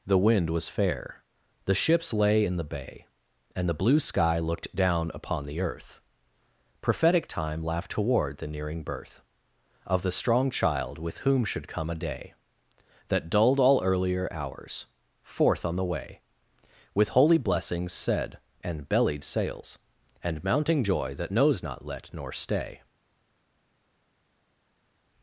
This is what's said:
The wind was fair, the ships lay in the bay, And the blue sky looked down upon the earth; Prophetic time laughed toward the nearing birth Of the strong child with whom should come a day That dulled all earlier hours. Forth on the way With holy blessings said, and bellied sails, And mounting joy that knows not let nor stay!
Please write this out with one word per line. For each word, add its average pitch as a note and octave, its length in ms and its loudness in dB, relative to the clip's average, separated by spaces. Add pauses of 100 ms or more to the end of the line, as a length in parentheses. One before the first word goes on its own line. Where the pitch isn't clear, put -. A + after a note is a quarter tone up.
The G2 120 4
wind F#2+ 320 4
was E2 180 0
fair, - 560 -2 (420)
the G2 100 4
ships - 360 2
lay G#2 320 4
in F2+ 140 0
the E2+ 60 -2
bay, D2 420 -10 (500)
And F2+ 120 0
the D#2+ 140 0
blue C3 180 4
sky E2+ 400 2
looked E2 360 -4
down F2 380 2
upon D2 320 -4
the D2+ 160 -4
earth; C#2 380 -6 (800)
Prophetic E3 460 2
time D#2+ 360 -2
laughed D#2+ 280 -2
toward G2+ 460 0
the D2+ 100 -6
nearing D2+ 340 -4
birth C#2 400 -10 (640)
Of F#2 160 2
the F#2 100 0
strong B2+ 380 2
child C#2 480 0
with E2 220 -6
whom C3+ 260 2
should D#2 220 -6
come D#2+ 200 -4
a E2+ 80 -2
day D#2 380 -6 (760)
That F2+ 200 -2
dulled A2+ 300 4
all C3 240 6
earlier F#2 500 2
hours. - 540 -8 (340)
Forth - 440 0
on F2 100 0
the F#2 100 0
way D#2+ 360 -6 (720)
With G#2 140 4
holy D#3+ 280 6
blessings F2 560 0
said, D2 460 -2 (240)
and D#2 260 -6
bellied F#2+ 340 2
sails, - 540 -4 (460)
And E2 200 -2
mounting C#3+ 400 2
joy D2+ 340 0
that E2+ 180 -6
knows A#2+ 320 2
not C#2+ 240 -8
let C#2 260 -8
nor C#2 200 -8
stay! C#2 500 -4 (2500)